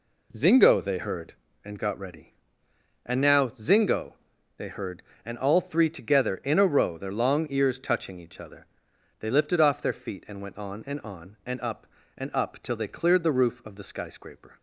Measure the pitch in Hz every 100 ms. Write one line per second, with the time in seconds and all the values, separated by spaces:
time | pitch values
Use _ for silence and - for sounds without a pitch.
0 | _ _ _ 107 147 254 175 104 92 92
1 | 104 90 82 _ _ _ 104 101 107 -
2 | 95 80 - _ _ _ _ _ _ _
3 | - 127 143 143 131 - 110 208 185 98
4 | 69 _ _ _ _ _ 104 - 95 92
5 | _ _ - 120 135 175 175 165 165 -
6 | 110 139 110 95 135 170 196 143 98 82
7 | 95 101 123 147 156 135 135 123 - 123
8 | - 90 85 - 80 73 - _ _ _
9 | _ _ 110 131 147 170 151 135 139 -
10 | - 98 - 101 98 104 101 104 135 143
11 | 110 90 85 107 - 123 120 107 _ _
12 | _ - 135 135 107 - - 110 107 -
13 | 170 180 160 131 123 - 107 98 - -
14 | 85 - 82 71 64 -